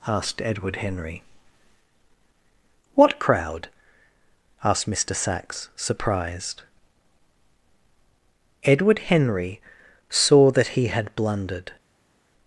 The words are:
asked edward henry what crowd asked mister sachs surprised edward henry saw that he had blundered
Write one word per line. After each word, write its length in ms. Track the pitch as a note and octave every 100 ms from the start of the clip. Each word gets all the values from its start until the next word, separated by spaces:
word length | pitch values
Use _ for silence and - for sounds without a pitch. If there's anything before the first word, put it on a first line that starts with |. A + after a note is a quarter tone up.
| -
asked 340 | G#2 - -
edward 360 | A2+ G2+ F#2+ F#2
henry 500 | G#2 F#2 D#2+ E2+ - - _ _ _ _ _ _ _ _ _ _ _ _ _ _ _
what 240 | - C#4+ -
crowd 500 | - G#2 E2 D#2+ - _ _ _ _ _ _ _ _ _
asked 240 | A2 F#2+ -
mister 260 | G2 -
sachs 560 | G2 - F2 - - -
surprised 880 | - - A#2 A#2 F#2+ E2+ F2 - - - _ _ _ _ _ _ _ _ _ _ _ _ _ _ _ _ _ _ _
edward 360 | - C#3 G3 G#3
henry 600 | - E3+ C3 F#2+ F2+ G2+ - - - _ _
saw 420 | - - C#3+ C3+
that 160 | C3 A#2
he 200 | - A#2
had 260 | A2 G#2 -
blundered 580 | G#2+ G2+ F#2+ F2+ - - _ _ _ _ _ _